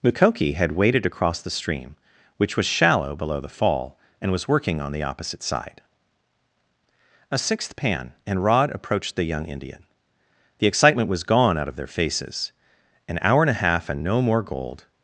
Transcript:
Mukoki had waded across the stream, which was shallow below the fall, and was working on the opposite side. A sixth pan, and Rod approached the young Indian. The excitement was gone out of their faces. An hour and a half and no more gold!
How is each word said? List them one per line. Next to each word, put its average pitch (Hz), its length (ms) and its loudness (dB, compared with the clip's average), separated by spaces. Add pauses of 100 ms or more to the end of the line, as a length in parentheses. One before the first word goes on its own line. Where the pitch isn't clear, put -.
Mukoki 123 520 2
had 85 160 2
waded 107 340 2
across 87 360 0
the - 80 -10
stream, 69 460 -6 (420)
which 104 200 0
was 98 80 0
shallow 95 500 2
below 76 240 -4
the 69 100 -8
fall, 67 480 0 (220)
and 98 120 -2
was 92 160 -2
working 120 320 0
on 71 120 -6
the 73 120 -4
opposite - 400 -8
side. - 380 -6 (1500)
A - 80 -2
sixth - 380 -4
pan, 67 380 -2 (120)
and 95 180 0
Rod 120 280 4
approached - 440 -4
the 90 80 0
young 78 220 -2
Indian. 69 380 -12 (760)
The 107 80 4
excitement 117 420 4
was 87 140 -2
gone 110 340 4
out 71 120 -2
of 69 60 -12
their 69 120 -8
faces. - 640 -4 (560)
An 87 140 -6
hour 123 200 4
and 160 80 2
a 117 120 -2
half 85 280 0
and 73 140 -4
no 104 200 0
more 113 200 2
gold! 67 440 -8 (180)